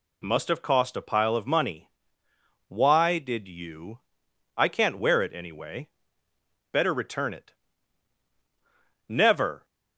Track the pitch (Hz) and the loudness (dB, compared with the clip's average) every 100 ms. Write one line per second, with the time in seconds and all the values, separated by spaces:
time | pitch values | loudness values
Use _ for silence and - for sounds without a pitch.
0 | _ _ 98 120 - 170 - 131 120 98 | _ _ -2 -2 0 -4 2 2 2 -4
1 | - 110 110 113 104 160 123 78 _ _ | 0 2 2 0 0 0 0 -6 _ _
2 | _ _ _ _ _ _ _ 101 139 156 | _ _ _ _ _ _ _ 0 4 4
3 | 170 175 131 117 95 87 85 80 87 113 | 4 0 -4 -6 -6 -12 -10 -10 -12 -14
4 | _ _ _ _ _ - 156 - 208 98 | _ _ _ _ _ 0 0 2 -2 0
5 | 117 156 92 87 87 76 78 90 151 _ | 0 2 0 -6 -12 -12 -10 -10 -12 _
6 | _ _ _ _ _ _ _ 139 180 131 | _ _ _ _ _ _ _ 0 0 0
7 | - - 135 82 _ _ _ _ _ _ | -4 -4 -4 -6 _ _ _ _ _ _
8 | _ _ _ _ _ _ _ _ _ _ | _ _ _ _ _ _ _ _ _ _
9 | - 117 226 165 98 73 _ _ _ | -6 4 4 4 0 -2 _ _ _